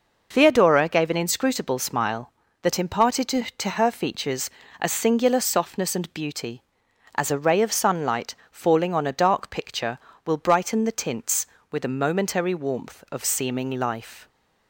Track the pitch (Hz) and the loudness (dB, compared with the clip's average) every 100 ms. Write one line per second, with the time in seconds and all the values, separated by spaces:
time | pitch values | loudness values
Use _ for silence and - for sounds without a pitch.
0 | _ _ _ 247 302 254 175 143 156 165 | _ _ _ 4 6 8 6 6 4 2
1 | 165 170 170 - 262 - - 127 - 131 | 2 0 -2 0 0 -2 -4 -4 -2 -2
2 | 110 113 123 _ _ _ 175 - 180 202 | -2 -4 -10 _ _ _ -2 0 -4 2
3 | 233 247 247 262 226 - 202 190 233 - | 2 2 -2 -2 -4 -6 -6 0 0 0
4 | 147 - 143 131 - - - - - - | -6 -4 -6 -4 -6 -12 -20 -4 -4 0
5 | 226 233 247 247 - 175 170 - 185 185 | 2 4 2 2 2 0 -2 -4 -2 -2
6 | 170 - 151 - 117 120 _ _ _ _ | -6 -6 -8 -6 -10 -12 _ _ _ _
7 | - - 147 143 156 180 220 - 208 175 | -8 -6 -2 0 2 2 2 2 2 2
8 | 139 117 - - _ - 175 160 175 170 | -2 -2 -6 -16 _ -2 4 4 4 -2
9 | 143 135 180 196 - - - - 117 127 | -2 2 2 2 -4 -10 -8 -6 -6 -8
10 | - _ - 151 - 175 180 220 220 - | -18 _ -4 -2 2 2 2 -2 -2 -4
11 | 165 117 - - - _ _ 151 135 135 | -6 -6 -4 -4 -6 _ _ -6 -4 -2
12 | 143 180 196 185 175 175 139 127 - - | 0 0 -2 -2 -2 -4 -4 -6 -8 -20
13 | - 131 - - 127 123 131 127 123 113 | -12 -6 -4 -2 -2 -4 -4 -2 -4 -4
14 | - - - _ _ _ | -12 -20 -20 _ _ _